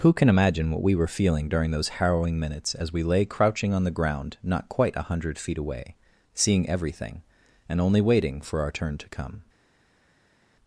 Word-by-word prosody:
Who 165 -1 +8
can 140 -5 +5
imagine 95 -5 +4
what 75 - -3
we 95 0 +3
were 85 -2 +2
feeling 80 -4 0
during 80 +1 0
those 75 -1 -1
harrowing 85 -2 +1
minutes 75 -1 -3
as 85 -1 -6
we 85 -1 -2
lay 90 +4 +3
crouching 105 +1 +1
on 95 -1 +1
the 90 - 0
ground 75 -4 -3
not - - -3
quite - - +1
a - - -4
hundred 80 -3 -5
feet - - -5
away, 75 -4 -8 0.4
seeing 95 -5 +3
everything, 80 -3 -5 0.5
and 85 - -1
only 95 +4 +4
waiting 105 - +2
for 80 0 -4
our 75 0 -3
turn 75 -3 -5
to - - -15
come? - - -11
85 Hz, 190 wpm, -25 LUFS, 80-95 Hz, 0.5 s, Who